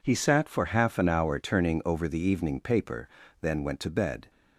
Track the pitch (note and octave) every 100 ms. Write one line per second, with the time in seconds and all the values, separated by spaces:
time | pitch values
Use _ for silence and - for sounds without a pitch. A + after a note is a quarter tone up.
0 | - A#2+ - D3 D3 - - A2+ A#2 -
1 | F2+ E2 D#2+ C#2+ - G2+ F2 D#2+ - D#2+
2 | E2 D#2+ F#2 F#2 E2+ C2+ - A#2 - A#1
3 | A#1+ - - _ E2 D#2 C#2+ C#2+ F2+ D#2+
4 | F2+ A#1 - _ _